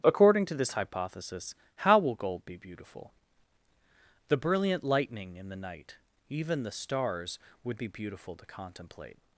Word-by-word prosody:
According 205 -1 +8
to 165 - -6
this 130 -4 0
hypothesis, 90 0 -6 0.2
how 210 +3 +8
will 135 - -1
gold 90 -4 -6
be 90 - -13
beautiful? 90 -1 -17 1.2
The 150 - +5
brilliant 185 +3 +1
lightning 120 -10 -1
in 95 +2 -14
the 95 - -10
night, 90 -4 -13 0.3
even 155 0 -3
the 105 - -7
stars, 90 -10 -3 0.3
would 120 -3 -6
be 115 - -6
beautiful 100 -3 -10
to - - -22
contemplate. 90 -3 -15
115 Hz, 145 wpm, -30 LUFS, 95-155 Hz, 1.2 s, According